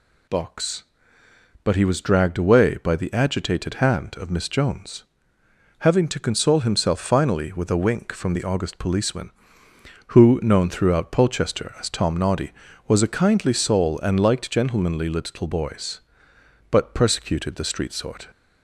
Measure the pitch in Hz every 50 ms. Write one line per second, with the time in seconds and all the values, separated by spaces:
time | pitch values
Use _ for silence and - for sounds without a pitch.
0 | _ _ _ _ _ _ 98 87 85 - _ - - - - - _ _ _ _
1 | _ _ _ _ _ _ _ _ _ _ _ _ _ 107 98 98 101 95 90 -
2 | - - 101 92 92 90 85 - 87 90 113 127 107 78 - - _ 87 82 80
3 | 92 - - 113 135 139 - - - - 92 82 - - - - 127 131 120 78
4 | 67 - - - 92 85 87 82 - - - 135 143 127 - - 92 - - -
5 | _ _ _ _ _ _ _ _ _ _ _ _ _ _ _ _ - 160 165 190
6 | 170 143 - 139 - 127 110 - - 151 151 160 117 113 104 - - 95 82 -
7 | - - 127 135 156 139 92 78 76 85 95 87 87 - 92 87 90 110 120 -
8 | - - - - - 95 87 90 - 92 95 90 90 85 - _ - 90 87 101
9 | 104 - - - - - _ _ _ _ _ _ _ _ _ _ _ - - -
10 | _ - - 123 117 117 127 - - 113 104 95 90 87 - - 101 92 87 82
11 | 82 - - - 127 123 - - 82 - - - - - - - - - - -
12 | 95 82 82 85 92 98 98 76 73 - _ - - - - - _ - 113 101
13 | 113 107 - - 180 202 220 196 - 135 120 - - - 110 95 87 80 78 73
14 | - 98 95 95 98 107 123 123 - - - 117 123 135 120 107 90 85 82 78
15 | 80 82 80 82 - - _ - 92 80 92 82 76 69 - - - - - -
16 | _ _ _ _ _ _ _ _ _ _ _ _ _ _ - 127 - - _ -
17 | 123 110 - - - - 87 73 - 76 - - 78 - - - 71 62 - -
18 | - - - - - - _ _ _ _ _ _